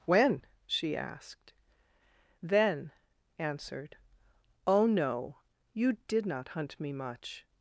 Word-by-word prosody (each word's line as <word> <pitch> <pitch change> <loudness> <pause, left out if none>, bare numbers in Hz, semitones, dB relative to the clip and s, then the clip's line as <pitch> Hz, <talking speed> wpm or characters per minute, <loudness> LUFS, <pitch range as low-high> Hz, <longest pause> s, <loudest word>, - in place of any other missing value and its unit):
"When?" 210 +11 +6 0.2
she - - 0
asked. - - -10 0.9
"Then," 190 -4 +3 0.5
answered. 150 -2 -6 0.7
"Oh, 200 +3 +7
no; 145 - +1 0.3
you 245 +1 +2
did 220 -1 +1
not 130 -7 -5
hunt 155 -4 -7
me 145 -3 -5
much!" 130 -3 -9
165 Hz, 105 wpm, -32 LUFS, 140-210 Hz, 0.9 s, Oh